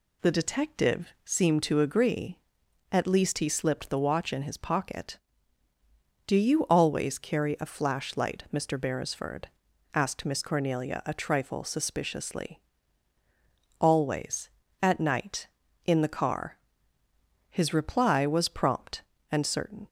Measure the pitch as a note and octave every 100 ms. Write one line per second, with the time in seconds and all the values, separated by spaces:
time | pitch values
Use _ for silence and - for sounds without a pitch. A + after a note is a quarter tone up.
0 | _ _ F3 E3 - - D4+ - C3 A#2
1 | F3 _ - - E3+ D#3 - D3 D3 G#3
2 | A#3+ - G#2+ - _ _ _ _ _ F#3
3 | F3+ F#3+ F#3+ - D3+ - D#3+ C#3+ - C#3
4 | C#3+ D#3+ - C3+ C#3+ - - F3 - -
5 | - - _ _ _ _ _ _ _ _
6 | _ _ - G3 A3 D#4 - F3 D#3+ C#3+
7 | C3+ - - D3+ D3 D3 D#3 - D3 C3
8 | - - A#2+ - - D3 - C3+ C3 B2+
9 | C#3+ - - - - _ _ _ _ D#3
10 | C3+ - D3 C#3 - D3+ C#3 B2+ B2+ -
11 | - - - D3 C3 - - D#3+ - D3
12 | C#3 - - - - - _ _ _ _
13 | _ _ _ _ _ _ _ _ E3 D#3+
14 | C#3 E2+ - - - _ _ _ F#3 F3+
15 | D#3 B2+ G3+ - - _ _ _ - D#3+
16 | D3+ - C3+ - - - _ _ _ _
17 | _ _ _ _ _ - D#3 D#3+ D3+ -
18 | B3 C#3 C#3+ D#3+ E3+ - D3 A#2+ - -
19 | _ _ _ D3+ D3 - - G#3+ G#3